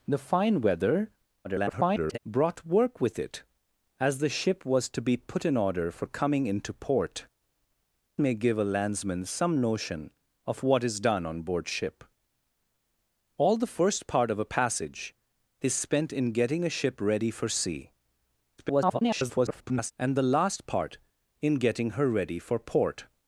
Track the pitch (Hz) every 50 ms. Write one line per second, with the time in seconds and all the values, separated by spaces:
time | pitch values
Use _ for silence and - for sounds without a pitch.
0 | _ - 143 135 - - 185 180 202 226 214 156 110 101 90 82 95 104 147 190
1 | 214 - _ _ _ _ _ _ _ 92 95 92 101 104 - - 175 175 202 202
2 | 80 - - - _ 113 104 127 151 170 175 - - 165 170 208 247 247 _ -
3 | 131 113 - - 69 - - - - _ _ _ _ _ _ _ _ _ _ _
4 | 131 139 139 131 151 143 - - - 190 185 - - 131 131 127 123 - - 135
5 | 117 127 123 120 _ - - 180 - 170 139 120 101 98 90 90 82 85 - -
6 | - - - - 147 143 147 139 139 107 98 104 - - 104 _ - - 139 117
7 | 87 - _ - - _ _ _ _ _ _ _ _ _ _ _ _ _ _ _
8 | _ _ _ - 151 131 120 107 110 120 113 107 104 101 98 101 101 104 104 -
9 | - 98 87 90 92 - - - 175 175 165 139 123 113 110 107 - - 87 78
10 | 76 - _ _ _ _ _ _ _ - 120 - - 131 135 123 120 120 104 101
11 | 104 120 107 92 85 80 80 85 82 90 90 85 80 - - - 98 78 _ _
12 | - _ _ _ _ _ _ _ _ _ _ _ _ _ _ _ _ _ _ _
13 | _ _ _ _ _ _ _ - 147 180 220 226 240 - - - 170 202 - -
14 | - - - 135 120 113 107 101 107 _ - 151 123 120 - - - 73 65 -
15 | - - _ _ _ _ _ _ _ _ _ _ - 131 - - - - 151 147
16 | 156 151 - 139 127 120 110 117 120 123 147 175 175 165 - - - 131 - -
17 | 101 104 107 104 113 113 - - - 110 - - - 95 80 69 65 - _ _
18 | _ _ _ _ _ _ _ _ _ _ _ - - - 139 143 131 185 - -
19 | 233 240 220 - 135 120 - 127 123 117 - - - - 127 123 113 - _ -
20 | 131 131 135 139 131 127 131 151 175 196 - - - - - 98 80 73 - -
21 | _ _ _ _ _ _ _ _ - 151 151 131 117 117 107 - 117 117 95 127
22 | 147 131 113 101 90 82 85 85 - - 120 113 - - - 156 107 80 - -
23 | - _ _ _ _